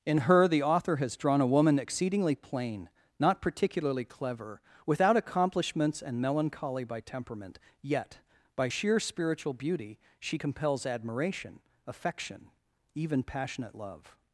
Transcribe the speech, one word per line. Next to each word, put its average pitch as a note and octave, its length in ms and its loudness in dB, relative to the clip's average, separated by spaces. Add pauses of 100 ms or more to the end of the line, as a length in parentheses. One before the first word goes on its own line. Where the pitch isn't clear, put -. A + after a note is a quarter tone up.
In D3+ 140 2
her F3+ 280 8
the D#3 160 4
author E3 340 2
has C3 180 -2
drawn C#3 260 4
a C3 60 4
woman D3 300 6
exceedingly F3+ 580 -2
plain, A2+ 540 -8 (300)
not F3+ 220 4
particularly D3+ 640 -2
clever, A2+ 580 -10 (240)
without F#3+ 300 4
accomplishments F3+ 840 0
and B2 200 -4
melancholy C#3 640 -4
by A2+ 180 -10
temperament, A2 560 -12 (240)
yet, C#3 380 -4 (360)
by C3 140 0
sheer G#3 320 0
spiritual D#3+ 540 -4
beauty, B2 460 -6 (200)
she - 180 -6
compels C#3+ 500 -2
admiration, A#2+ 760 -6 (260)
affection, - 600 -8 (440)
even D3+ 300 -2
passionate C3+ 520 -8
love. G2 420 -14 (180)